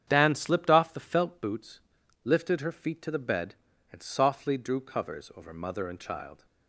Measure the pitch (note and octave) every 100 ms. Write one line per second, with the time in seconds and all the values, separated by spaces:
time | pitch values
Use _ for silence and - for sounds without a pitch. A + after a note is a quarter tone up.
0 | _ C#3+ D3+ D3 - F3 E3+ D#3+ D#3+ C#3+
1 | - E3+ F3 - G#2+ A2 - - _ _
2 | _ _ A#2 D#3+ E3 F3 D3+ - D#3+ D#3
3 | - D3+ A#2+ F#2+ F2 - _ _ _ -
4 | - - C3+ C#3 - C3+ A#2+ C3 C3 A#2+
5 | G2 D#2 - - D#2+ E2 F2 F#2 F#2 F2+
6 | - D#2 C#2 D2 _ _